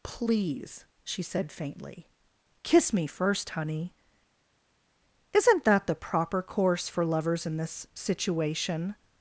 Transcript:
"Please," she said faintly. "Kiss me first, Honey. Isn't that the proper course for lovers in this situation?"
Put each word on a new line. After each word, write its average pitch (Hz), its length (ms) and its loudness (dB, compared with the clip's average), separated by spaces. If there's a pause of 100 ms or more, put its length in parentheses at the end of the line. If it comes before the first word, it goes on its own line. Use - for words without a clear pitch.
"Please," 214 800 -2 (180)
she - 180 -6
said 151 300 -4
faintly. 143 560 -10 (560)
"Kiss - 280 6
me 175 140 2
first, 190 460 -2
Honey. 156 420 -6 (1400)
Isn't 415 320 6
that 202 220 6
the 160 80 0
proper 180 480 -2
course 185 440 0
for 170 180 0
lovers 160 420 0
in 160 100 -4
this - 380 -6
situation?" 165 1000 -2 (260)